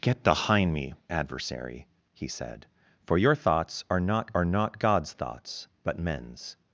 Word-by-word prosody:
"Get 125 0 +1
behind 100 -6 +5
me, 70 -4 -5
Adversary," 60 +2 -5 0.3
He - - -8
said, - - -9 0.4
"for 85 - +3
your 140 - +6
thoughts 80 - 0
are 90 0 +2
not 105 +5 0
are 90 0 +3
not 105 +5 0
God's 100 -8 +3
thoughts, - - -9
but - - -3
men's." 65 -8 -6
90 Hz, 150 wpm, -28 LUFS, 75-105 Hz, 0.4 s, your